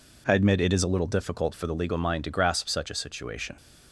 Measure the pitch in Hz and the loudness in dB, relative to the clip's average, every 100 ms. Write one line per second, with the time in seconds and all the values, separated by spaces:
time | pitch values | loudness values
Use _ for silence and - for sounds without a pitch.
0 | - - - 101 101 95 87 95 90 92 | -20 -6 2 6 6 4 4 2 2 0
1 | 82 95 - 85 82 - 82 80 87 85 | 0 -2 -2 -2 -4 -2 -4 -2 -2 0
2 | 85 82 78 87 90 85 - - 76 - | 0 -2 -4 0 2 0 -4 -6 -4 -8
3 | - - 60 55 - - - - - | -10 -10 -10 -10 -10 -12 -20 -20 -20